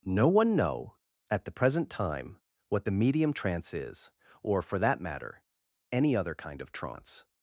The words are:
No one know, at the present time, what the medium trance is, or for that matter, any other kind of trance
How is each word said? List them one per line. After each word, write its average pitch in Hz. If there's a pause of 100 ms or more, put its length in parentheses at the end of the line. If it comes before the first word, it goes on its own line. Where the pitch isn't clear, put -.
No 98
one 214
know, 71 (340)
at 104
the 107
present 135
time, 80 (300)
what 101
the 104
medium 135
trance 87
is, 65 (320)
or 101
for 98
that 113
matter, 69 (480)
any 131
other 85
kind 73
of 67
trance - (180)